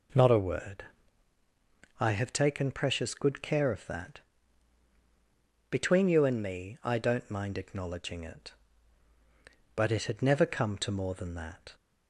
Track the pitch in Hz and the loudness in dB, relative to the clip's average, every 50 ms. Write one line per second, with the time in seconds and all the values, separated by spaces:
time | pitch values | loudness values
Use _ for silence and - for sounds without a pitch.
0 | _ _ - 131 127 123 120 107 95 90 82 80 - 98 95 - - - _ _ | _ _ 6 6 8 8 8 6 4 0 -4 -4 -6 -10 -14 -14 -16 -20 _ _
1 | _ _ _ _ _ _ _ _ _ _ _ _ _ _ _ _ - _ _ - | _ _ _ _ _ _ _ _ _ _ _ _ _ _ _ _ -20 _ _ -2
2 | 113 113 104 98 123 - - - 143 147 - - 139 135 - - - 131 - - | 0 0 0 0 -2 -4 0 0 0 0 2 0 -4 -4 -2 -2 -2 0 0 0
3 | 127 - - - - 143 139 - - - 156 147 147 131 104 - - - 85 87 | -4 -4 -4 0 0 0 0 0 -6 -2 0 0 0 0 -2 -4 -6 -10 -8 -8
4 | 87 - - - _ _ _ _ _ _ _ _ _ _ _ _ _ _ _ _ | -10 -12 -18 -20 _ _ _ _ _ _ _ _ _ _ _ _ _ _ _ _
5 | _ _ _ _ _ _ _ _ _ _ _ _ _ _ - 131 - - 185 185 | _ _ _ _ _ _ _ _ _ _ _ _ _ _ -4 -2 2 4 4 4
6 | 196 185 170 156 147 135 127 113 104 95 92 90 92 95 117 - - 123 120 117 | 4 4 4 4 4 4 2 0 -2 -4 -6 -8 -10 -12 -14 -8 -4 -2 -2 0
7 | 117 120 120 123 - - 107 101 101 98 98 95 92 - - 98 92 87 87 87 | 2 0 0 0 -4 -6 -6 -4 -4 -4 -6 -6 -8 -8 -8 -8 -6 -6 -8 -8
8 | - - 87 87 82 80 - - _ - - _ _ _ _ _ _ _ _ _ | -8 -10 -10 -10 -10 -12 -14 -16 _ -20 -20 _ _ _ _ _ _ _ _ _
9 | _ _ _ _ _ _ _ _ _ - _ _ _ _ _ - 107 107 113 104 | _ _ _ _ _ _ _ _ _ -20 _ _ _ _ _ 0 0 2 0 0
10 | - - 107 - 127 135 143 135 170 160 - - 127 107 101 95 - - 101 98 | -2 -4 -4 0 2 2 4 4 2 0 2 -2 -2 -2 -2 -4 -4 -4 -2 -2
11 | 95 92 92 - 92 87 85 85 80 80 85 - _ - - _ _ _ _ _ | -2 -4 -4 -6 -8 -8 -8 -8 -10 -10 -12 -16 _ -20 -20 _ _ _ _ _
12 | _ | _